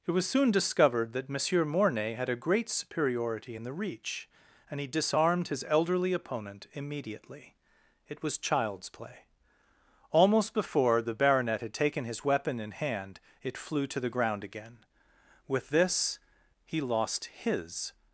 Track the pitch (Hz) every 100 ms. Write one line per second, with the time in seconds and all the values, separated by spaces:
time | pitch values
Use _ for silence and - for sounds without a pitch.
0 | - 180 180 262 269 196 - - 147 120
1 | 113 123 131 139 - 175 151 160 202 113
2 | 107 117 127 120 156 208 226 - - -
3 | 139 120 117 110 - 113 117 151 208 113
4 | - - - _ _ _ _ 143 143 156
5 | - 143 165 175 175 143 - 151 165 185
6 | 185 175 - 120 101 101 - 147 143 147
7 | 117 104 - 139 - _ _ _ _ _
8 | _ 147 156 - - 143 110 95 - -
9 | 113 - _ _ _ _ _ _ _ _
10 | _ 160 196 220 202 220 - 156 123 117
11 | 117 110 139 131 120 110 113 - 147 147
12 | 120 113 139 143 151 120 107 - 151 107
13 | 98 95 _ _ 135 - - 151 139 139
14 | 123 120 113 104 101 107 113 120 _ _
15 | _ _ _ _ - 131 - 151 180 -
16 | - - _ _ _ _ _ 160 131 113
17 | 110 - - - 240 135 85 - - _
18 | _